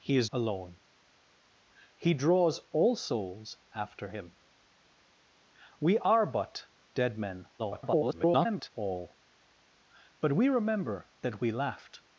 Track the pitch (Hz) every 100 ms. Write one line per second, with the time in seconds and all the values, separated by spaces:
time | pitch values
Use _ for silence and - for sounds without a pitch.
0 | - 135 110 127 113 95 90 87 _ _
1 | _ _ _ _ _ _ _ - - _
2 | 170 143 143 185 170 143 _ 151 208 240
3 | - 120 92 101 110 - _ 110 104 -
4 | 98 104 87 _ _ _ _ _ _ _
5 | _ _ _ _ _ _ - - 156 214
6 | 180 226 165 117 95 - - _ _ -
7 | 123 107 101 92 98 _ 110 - 131 156
8 | 131 - 165 156 214 196 - - 101 90
9 | 87 _ _ _ _ _ _ _ _ -
10 | - _ 147 143 269 254 214 214 139 95
11 | - _ 127 104 120 113 135 104 - -
12 | _